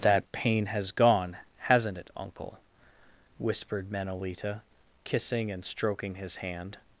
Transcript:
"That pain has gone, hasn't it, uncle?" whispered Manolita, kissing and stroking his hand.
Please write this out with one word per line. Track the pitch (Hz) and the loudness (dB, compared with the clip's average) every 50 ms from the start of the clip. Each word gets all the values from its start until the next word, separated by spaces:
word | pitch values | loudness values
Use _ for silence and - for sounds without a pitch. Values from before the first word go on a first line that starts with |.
"That | - 104 101 95 - _ | 6 6 6 6 2 _
pain | - - - 120 110 110 104 | -12 -2 0 2 2 2 0
has | 104 110 107 98 95 | 0 -2 -4 -4 -4
gone, | - - 120 117 110 95 92 90 90 - - _ _ - | 4 6 8 8 8 6 2 -4 -8 -14 -18 _ _ -12
hasn't | - - 127 123 113 107 92 | 4 6 6 6 6 0 -6
it, | 90 - - - | -8 -12 -12 -10
uncle?" | - 98 98 - - 90 95 - - _ _ _ _ - - _ - - - - _ _ _ _ | -10 -10 -10 -10 -12 -12 -12 -12 -18 _ _ _ _ -20 -20 _ -20 -20 -20 -20 _ _ _ _
whispered | - 113 113 104 - - - 107 101 95 98 | -4 -2 0 0 -2 -2 -4 -6 -6 -4 -4
Manolita, | 104 98 95 95 95 92 95 95 90 - - 104 104 107 - _ _ _ _ _ _ _ _ | -4 -4 -4 -4 -4 -4 -6 -6 -6 -4 -6 -6 -6 -6 -12 _ _ _ _ _ _ _ _
kissing | - - 120 - - 127 117 113 107 | -2 -2 0 0 0 -2 -2 -2 -4
and | 98 92 90 | -6 -6 -6
stroking | - - - - 110 101 - - 98 92 | -6 -4 -2 0 -2 -2 -2 -6 -8 -6
his | 95 98 92 - | -6 -6 -6 -6
hand. | - - 90 87 87 90 98 98 - _ _ _ _ | -4 -4 -6 -6 -6 -8 -10 -12 -14 _ _ _ _